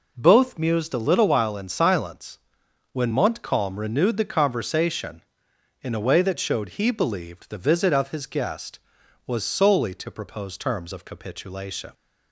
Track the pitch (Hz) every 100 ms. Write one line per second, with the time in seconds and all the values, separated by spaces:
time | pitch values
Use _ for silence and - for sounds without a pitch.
0 | _ - 135 226 254 - 160 165 156 123
1 | 117 196 202 139 110 101 95 - 170 175
2 | 87 80 - - _ _ _ _ _ 127
3 | 120 113 202 226 - 120 98 95 107 120
4 | 196 208 190 160 143 120 - 156 165 -
5 | 87 80 _ _ _ _ _ _ 131 113
6 | 113 156 185 160 - 123 101 - 220 226
7 | 147 98 85 87 - 101 113 170 185 143
8 | 139 156 - 147 107 80 - - _ _
9 | _ _ - 117 - - 202 190 107 90
10 | - - 101 - 98 - 135 104 85 92
11 | - 92 98 - 95 95 98 - - _
12 | _ _ _